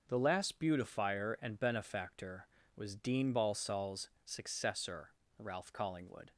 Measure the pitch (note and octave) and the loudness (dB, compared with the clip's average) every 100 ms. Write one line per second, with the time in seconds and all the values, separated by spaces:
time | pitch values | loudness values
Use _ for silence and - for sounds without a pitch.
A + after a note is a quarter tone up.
0 | _ B2+ C3+ F#3 G3 - D#3+ D3 A#2 - | _ 4 6 4 0 0 4 4 2 0
1 | G2+ G2+ G#2 A2+ B2 G#2+ B2 A2+ - G2+ | 2 2 0 -2 -4 0 2 2 -2 -4
2 | F2+ - F#2 F#2 - _ _ - G#2+ G2+ | -4 -8 -10 -10 -14 _ _ -10 -8 -4
3 | B2 C3 C3+ A#2+ G#2+ G2+ - G2+ G2 F#2+ | 0 2 4 4 4 2 0 0 -2 -4
4 | - _ - - - - A2+ - - E2+ | -10 _ -12 -10 -6 0 0 0 -6 -8
5 | D2 _ _ - G#2+ F#2 - - G2+ F2+ | -10 _ _ -12 -8 -8 -8 -4 -4 -4
6 | F2+ - - | -10 -14 -16